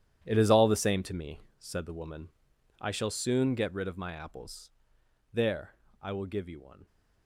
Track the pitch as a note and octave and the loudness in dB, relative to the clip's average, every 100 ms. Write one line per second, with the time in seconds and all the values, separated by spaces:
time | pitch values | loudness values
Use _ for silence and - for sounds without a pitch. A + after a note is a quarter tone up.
0 | _ _ - A2 G#2+ A2 A2 G#2 G#2+ G2 | _ _ 2 4 8 8 8 6 2 0
1 | F#2 F#2 D2+ D#2+ - _ - F2+ E2 E2 | -2 -8 -8 -12 -18 _ -10 -8 -8 -10
2 | D#2+ D#2 D#2+ _ _ _ _ _ G#2 G2 | -10 -12 -14 _ _ _ _ _ -8 -4
3 | A2 - B2 B2+ C3 A#2+ G2+ F#2+ F#2+ F2+ | -4 -4 -2 2 2 0 -2 -2 -6 -6
4 | F2+ D#2+ D#2 C2 B1+ - - _ _ _ | -8 -10 -14 -14 -16 -16 -20 _ _ _
5 | _ _ _ A2+ A2+ E2 - _ _ _ | _ _ _ -2 0 -2 -8 _ _ _
6 | F#2+ G2 G2 G2+ F2 D#2 C#2 - G2+ _ | -6 -6 -4 -6 -6 -14 -16 -20 -20 _
7 | _ _ | _ _